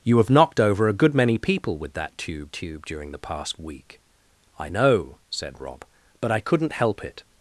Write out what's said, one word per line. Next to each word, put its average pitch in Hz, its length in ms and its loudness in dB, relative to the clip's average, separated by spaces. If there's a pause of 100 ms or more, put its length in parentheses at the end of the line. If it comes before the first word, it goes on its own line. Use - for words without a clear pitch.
"You 117 140 4
have 113 120 4
knocked 147 300 6
over 104 280 4
a 107 60 0
good 151 200 4
many 123 240 2
people 180 400 -4
with 76 160 -10
that 80 240 -8
tube 76 360 -10
tube 78 340 -12
during 73 260 -12
the 71 60 -14
past - 420 -10
week." 76 400 -16 (580)
"I 76 120 -10
know," 98 500 2 (120)
said 71 300 -10
Rob; 65 240 -14 (360)
"but 117 120 -2
I 107 80 2
couldn't 160 320 0
help 110 320 -2
it. - 200 -14 (160)